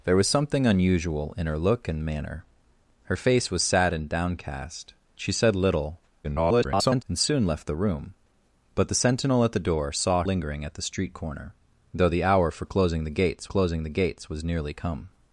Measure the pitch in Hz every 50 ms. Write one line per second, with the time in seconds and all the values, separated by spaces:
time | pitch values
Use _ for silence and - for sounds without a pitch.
0 | _ 87 92 95 98 - - 143 147 - - 139 131 120 101 92 90 92 92 85
1 | 80 87 78 73 76 78 - - 82 78 76 78 82 95 117 - - - 80 78
2 | 78 80 76 76 - - - 80 - _ _ _ _ _ _ _ _ _ _ _
3 | _ - - - - 131 127 123 - - 92 87 - - - 92 90 87 85 78
4 | 76 73 85 85 87 90 90 87 - - 71 67 67 82 - - - - _ _
5 | _ _ _ - - - 95 - 120 113 101 92 92 95 85 78 71 76 82 -
6 | _ _ _ _ - 76 73 80 82 85 82 - 78 69 - 98 - 135 131 131
7 | - - 90 - - - 151 139 107 87 76 - - - 76 78 101 107 85 71
8 | - 87 - _ _ _ _ _ _ _ _ _ _ _ _ - 95 - 104 -
9 | - 123 131 123 - 139 127 123 117 113 - 104 82 87 82 78 71 71 - -
10 | - 95 90 87 85 95 95 92 76 73 73 73 73 76 _ - - - - -
11 | 95 90 - - - 80 69 64 64 85 - _ _ _ _ _ _ _ - 82
12 | 90 85 80 87 85 92 98 95 87 80 - - - - - 101 95 87 82 80
13 | 78 78 73 - 95 85 - - - - - 98 92 85 82 80 78 78 73 98
14 | 92 82 - - - - 80 78 78 85 85 82 73 73 73 - - 87 78 62
15 | 90 95 _ _ _ _